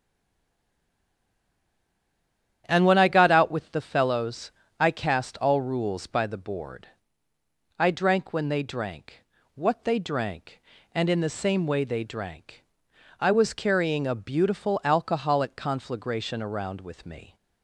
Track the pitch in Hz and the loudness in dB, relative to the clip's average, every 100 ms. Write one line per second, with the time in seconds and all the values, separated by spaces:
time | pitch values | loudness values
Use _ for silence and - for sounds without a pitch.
0 | _ _ _ _ _ _ _ _ _ _ | _ _ _ _ _ _ _ _ _ _
1 | _ _ _ _ _ _ _ _ _ _ | _ _ _ _ _ _ _ _ _ _
2 | _ _ _ _ _ _ - 175 185 190 | _ _ _ _ _ _ 0 4 6 6
3 | 190 190 180 165 160 160 - 156 - 143 | 6 6 8 6 4 -2 -4 -8 -2 0
4 | 131 120 117 117 - _ _ _ 165 165 | 2 0 -4 -8 -18 _ _ _ 0 2
5 | 165 131 - - 135 143 127 127 110 92 | 0 0 -2 -2 0 2 0 -2 -2 -4
6 | - 123 110 104 101 95 69 64 - _ | -4 -2 -2 -6 -8 -8 -8 -14 -20 _
7 | _ _ _ _ _ _ _ - 175 170 | _ _ _ _ _ _ _ -2 0 2
8 | 185 190 - 165 147 147 135 127 104 78 | 0 0 0 -4 -2 -2 -4 -6 -6 -8
9 | - - _ _ _ - 180 240 - 233 | -18 -20 _ _ _ -4 -2 -2 -4 -4
10 | 170 139 110 85 - - _ - _ 165 | -2 -4 -4 -6 -16 -20 _ -20 _ -2
11 | 170 175 160 - 202 190 160 143 131 117 | 0 2 0 -2 0 0 0 0 0 -4
12 | 113 117 95 78 - - _ _ _ _ | -4 -8 -8 -10 -20 -20 _ _ _ _
13 | - _ 170 214 214 - 208 190 165 151 | -20 _ 2 2 2 0 0 2 2 0
14 | 135 120 98 143 190 202 208 196 147 160 | -2 -4 -4 0 0 0 -4 -2 2 0
15 | - 160 147 143 131 - 143 135 - 117 | 0 -4 0 0 0 -4 -4 -4 -4 -6
16 | 123 113 - 117 104 107 95 95 92 82 | -4 -4 -4 -6 -6 -4 -6 -8 -12 -14
17 | 85 78 - _ _ _ | -14 -16 -18 _ _ _